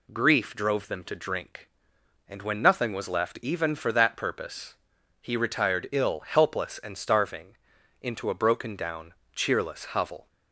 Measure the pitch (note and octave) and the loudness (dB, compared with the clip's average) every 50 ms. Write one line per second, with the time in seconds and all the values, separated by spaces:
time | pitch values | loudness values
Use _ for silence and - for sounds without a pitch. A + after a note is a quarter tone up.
0 | _ - A2 A2 A#2+ D3+ D#3 B2 G2+ - - - G#2 G#2+ G#2 G#2 G2 - G2+ F#2 | _ -8 -4 2 4 6 6 4 2 -4 -6 -2 0 2 2 0 -2 -6 -8 -8
1 | F2 - G2+ F2 - - F#2 F#2 E2+ - _ - - _ _ _ _ _ _ _ | -6 -8 -8 -8 -4 -4 -4 -4 -6 -10 _ -20 -20 _ _ _ _ _ _ _
2 | _ _ _ _ _ - G2+ G2+ G2+ G#2 G#2 G#2 A#2+ F3 F#3 - B2 A2 G2+ F#2+ | _ _ _ _ _ -14 -12 -8 -4 -4 -4 4 4 4 4 4 0 -2 -2 -4
3 | G2 G2 F2+ F2 F2 - - - - B2 E3 D#3+ E3 D3+ D#3 - - A#2+ A2 A#2 | -4 0 0 0 0 -2 -6 -8 -4 -4 -2 0 0 0 0 0 -2 0 4 4
4 | A2+ A2+ - - - F2+ - - D#2 - - - - - - _ _ _ _ _ | 4 4 2 -4 -6 -6 -6 -6 -12 -12 -10 -12 -14 -16 -18 _ _ _ _ _
5 | _ _ _ _ _ - A#2+ A2+ A#2 A2 - - G#2+ G2 F#2 F#2 F2+ - - C#3 | _ _ _ _ _ -2 0 0 0 -2 0 0 0 2 2 -2 -2 -2 0 0
6 | C3 G#2 E2 D#2 - - - D#3 D#3+ C#3+ - A2 F2 - - - - G#2 G2 - | 2 0 0 -2 -8 2 4 4 4 6 2 -4 -4 -4 -6 -12 -12 -12 -10 -10
7 | - - A2+ G#2+ G2+ F#2+ F#2+ D#2+ E2 F#2+ G#2 _ _ _ _ _ _ _ _ _ | 0 2 4 4 4 0 -4 -14 -14 -16 _ _ _ _ _ _ _ _ _ _
8 | - B2 A#2 - - G#2+ F#2+ F#2+ A2+ A2+ A#2 - - A2+ G#2 F#2 F2+ E2 E2 E2 | -8 -8 -6 -2 -2 -2 0 4 4 4 4 4 0 -8 -6 -6 -6 -6 -6 -8
9 | D#2+ E2 - _ _ _ _ - - - C3 A2 F#2 D#2+ D#2 - - - - G#2 | -12 -16 -20 _ _ _ _ -4 0 2 2 2 2 -2 -6 -10 -12 -2 0 0
10 | F#2 - E2+ D#2+ - _ _ _ _ _ | 0 0 -4 -16 -16 _ _ _ _ _